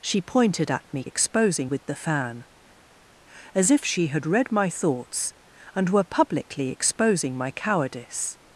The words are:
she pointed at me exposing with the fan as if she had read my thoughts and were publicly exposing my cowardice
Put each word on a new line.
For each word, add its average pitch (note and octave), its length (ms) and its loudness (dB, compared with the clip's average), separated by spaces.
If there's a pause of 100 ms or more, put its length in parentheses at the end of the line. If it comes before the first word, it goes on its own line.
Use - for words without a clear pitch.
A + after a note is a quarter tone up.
she - 200 0
pointed G3 500 2
at - 200 -4
me C3 140 -6
exposing E3+ 680 0
with C3+ 220 -4
the C#3+ 80 -4
fan B2 500 -4 (1080)
as F#3+ 160 2
if C#4+ 140 6
she E3+ 240 0
had C#3+ 180 0
read A3 260 2
my G3+ 160 2
thoughts - 640 -2 (420)
and F#3+ 140 2
were G3 160 4
publicly D3 640 -2
exposing D#3 680 0
my B2+ 140 -4
cowardice - 880 -4 (180)